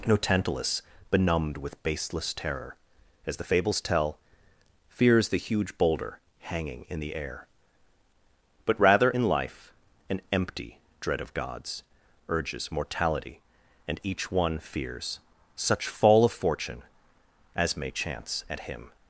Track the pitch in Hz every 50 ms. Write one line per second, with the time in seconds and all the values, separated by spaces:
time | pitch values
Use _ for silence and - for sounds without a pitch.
0 | - 113 107 101 - - 98 92 90 - 73 65 - - - - - - - -
1 | - _ - 95 95 87 85 82 80 76 71 71 67 69 - _ _ 80 78 -
2 | - - - 80 - - - - - 78 69 65 62 - - _ _ _ _ -
3 | _ _ _ _ _ - - - - - 92 90 90 107 101 - - - 92 80
4 | 76 76 - _ _ _ _ _ _ _ _ _ _ _ _ _ _ _ - -
5 | 123 120 117 113 104 - - 90 - - 113 104 101 90 - - 87 82 80 -
6 | - - - - _ _ _ _ - - 90 82 80 73 64 60 - - 90 80
7 | 76 76 - 78 73 65 62 - - _ _ _ _ _ _ _ _ _ _ _
8 | _ _ _ _ _ _ _ _ _ _ _ _ _ - 110 - 101 95 101 104
9 | 123 127 123 123 123 101 80 71 65 - - - - - _ _ _ _ _ _
10 | _ - 98 92 - _ 101 95 92 - - - 58 57 - _ _ _ _ _
11 | - 80 71 67 67 - _ 71 65 64 60 60 - - - - _ _ _ _
12 | _ _ _ _ _ - 85 80 73 - - 62 - - 78 73 73 - - -
13 | 87 80 78 69 - 65 65 - _ _ _ _ _ _ _ _ _ - 92 -
14 | - 98 90 - - - 95 92 85 82 80 78 - - - - 65 62 62 58
15 | - - - - _ _ _ _ _ _ _ - - - 110 - - - - -
16 | - 107 107 110 117 113 - - - 85 76 - - - 62 60 - - _ _
17 | _ _ _ _ _ _ _ _ _ _ _ - 85 85 - - 71 65 - -
18 | - 85 67 55 - - - - - - - - - - 69 58 60 58 _ _
19 | _